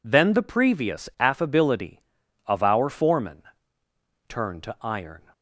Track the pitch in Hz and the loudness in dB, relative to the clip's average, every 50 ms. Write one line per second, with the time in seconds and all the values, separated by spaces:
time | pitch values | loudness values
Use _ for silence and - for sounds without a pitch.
0 | - 110 117 143 170 202 214 247 214 - - 233 254 262 233 151 123 98 80 - | -2 4 4 6 6 6 2 0 -2 0 -2 2 2 2 2 0 -4 -6 -6 -8
1 | - - _ - 120 127 143 - 170 147 135 160 160 143 123 95 98 - - _ | -12 -18 _ 0 0 0 2 0 -4 0 2 2 2 2 0 -2 -4 -12 -14 _
2 | _ _ _ _ _ _ _ _ _ - 104 92 101 101 104 113 131 143 - - | _ _ _ _ _ _ _ _ _ -4 -2 2 2 2 4 2 0 -2 -2 -2
3 | 160 156 170 151 110 85 73 78 _ - _ _ _ _ _ _ _ _ _ _ | 0 2 2 0 -2 -8 -12 -16 _ -20 _ _ _ _ _ _ _ _ _ _
4 | _ _ _ _ _ _ - 120 113 98 87 82 82 107 - _ - 113 110 101 | _ _ _ _ _ _ -8 -6 -6 -6 -8 -10 -12 -14 -14 _ -8 -8 -8 -8
5 | 90 78 80 80 _ _ _ _ | -8 -14 -18 -20 _ _ _ _